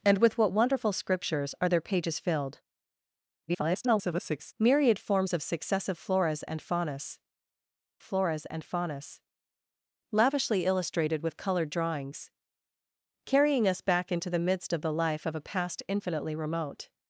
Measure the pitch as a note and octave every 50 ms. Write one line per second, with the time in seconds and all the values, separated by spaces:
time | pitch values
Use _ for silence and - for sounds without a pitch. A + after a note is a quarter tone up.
0 | _ G#3 G3 F#3+ A3+ A3+ - - A3 G3 F3+ G#3 A#3 B3+ C4+ B3+ - G#3+ F#3 -
1 | - - F#3 F3 - - D#3+ D3 C#3+ C#3 - _ F3+ F3+ F3 E3 - - G3 F3+
2 | E3 E3+ D#3 - _ F#3 E3 D3 C#3 C3+ C#3 - _ _ _ _ _ _ _ _
3 | _ _ _ _ _ _ _ _ _ - E3+ - - D#3+ - - - B3 A3+ G#3
4 | - F3+ D#3 F3+ - - D#3+ - - - _ _ G#3+ A#3+ C4+ D4 D4 B3 G#3+ -
5 | - - G3+ F#3+ F#3+ F#3 - D#3+ - - F3 D3+ - - G3+ F#3+ - - F3 -
6 | - - F#3 F#3+ F3+ D#3+ D#3 D3+ - - D#3+ D#3 - - F3+ F3 F3 D#3 C#3 C#3+
7 | - - - _ _ _ _ _ _ _ _ _ _ _ _ _ _ _ _ _
8 | - - F#3+ F#3+ F#3+ E3+ D#3 D#3 - - - D#3+ - - - F3 F3 E3 D3 C#3
9 | - - - - _ _ _ _ _ _ _ _ _ _ _ _ _ _ _ _
10 | _ _ - G#3 A3+ C4+ C#4 C#4 - - A3+ F#3+ E3 F#3 F#3+ F#3 F3 - - E3+
11 | D#3 D3+ D#3+ D3 D3+ E3 - - - G3+ F#3 F3+ E3 D3 - F3 E3 E3 E3 D3
12 | C#3 C#3 C#3+ - - - _ _ _ _ _ _ _ _ _ _ _ _ _ _
13 | _ _ _ _ _ - C4+ C#4 D4 D4 D4 B3+ A3 F#3+ F#3 - _ - F3 F3
14 | E3+ - F3+ E3+ - F3+ F3 E3+ E3+ F3+ F#3+ F3+ - - F3 D#3 D#3+ D#3+ D3+ D#3+
15 | E3 D#3+ D#3 D3+ - E3+ D#3 D#3 - - - F#3+ F3 F3 - - - - G3 G3+
16 | - F3+ E3 D3+ - D#3+ D#3 D#3 D#3 D3+ D#3+ E3+ D#3 C#3+ - - - _ _ _
17 | _